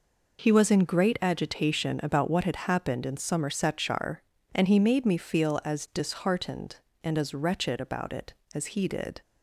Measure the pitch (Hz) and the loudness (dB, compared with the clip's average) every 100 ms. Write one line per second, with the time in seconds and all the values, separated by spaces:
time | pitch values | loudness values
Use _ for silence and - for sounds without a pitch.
0 | _ _ _ - 233 214 208 202 175 170 | _ _ _ 0 4 6 6 4 4 4
1 | 202 240 185 165 151 - 151 151 - 131 | 2 2 -2 0 -4 0 -2 0 -4 -4
2 | 151 151 139 170 175 - - 180 - 123 | 0 0 2 0 0 -4 -2 -2 -2 -4
3 | 131 135 - 170 143 - 160 151 - - | -4 -6 -4 -2 -2 0 -2 -2 -4 -4
4 | - - _ _ _ - 190 202 208 269 | -4 -8 _ _ _ 0 4 6 6 2
5 | 247 170 - 165 156 147 151 151 - - | 2 0 0 0 0 0 -4 -6 -6 -6
6 | 147 - 196 180 - 131 - - _ _ | -6 -4 -2 -2 -4 -8 -12 -14 _ _
7 | 160 156 147 139 160 190 - 123 127 120 | -4 -2 -2 -2 -2 -2 -4 -4 -6 -6
8 | - - - _ _ 147 - 202 180 - | -6 -8 -12 _ _ -8 -6 -4 -2 -4
9 | - - _ _ | -6 -10 _ _